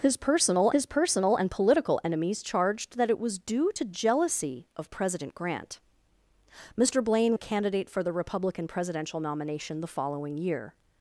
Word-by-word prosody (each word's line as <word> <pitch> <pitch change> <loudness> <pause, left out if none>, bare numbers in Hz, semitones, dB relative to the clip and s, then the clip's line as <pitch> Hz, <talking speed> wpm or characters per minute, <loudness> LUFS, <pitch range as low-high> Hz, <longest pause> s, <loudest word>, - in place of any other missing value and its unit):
His 275 -3 +4
personal 225 - +4
his 285 -2 +3
personal 240 - +3
and 185 -3 +1
political 250 - +3
enemies 165 +5 -2
charged 205 +7 -1
that 240 -1 +2
it 220 -2 +2
was 225 -5 -3
due 250 - 0
to 315 - -3
jealousy 225 - 0
of 160 -1 -10
President 180 -7 -4
Grant. 175 -1 -6 1.0
Mister 255 +3 +3
Blaine 225 0 +3
a - - +3
candidate 205 -3 -2
for 190 - -2
the 175 -1 -2
Republican 175 -1 -3
Presidential 165 -3 -4
nomination 150 +1 -5
the 170 - -7
following 145 +1 -5
year. 155 - -4
190 Hz, 160 wpm, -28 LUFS, 165-230 Hz, 1.0 s, His